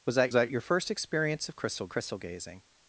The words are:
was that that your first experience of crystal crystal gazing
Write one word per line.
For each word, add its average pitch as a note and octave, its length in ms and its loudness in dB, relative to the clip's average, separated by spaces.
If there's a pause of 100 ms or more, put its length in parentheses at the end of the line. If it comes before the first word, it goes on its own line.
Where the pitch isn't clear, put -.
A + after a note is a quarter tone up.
was A#2+ 100 0
that B2 180 4
that A#2+ 200 6
your B2 100 0
first F3+ 300 0
experience D#3 560 -2
of - 80 -12
crystal - 340 -4
crystal A2 300 -4
gazing F2+ 460 -10 (240)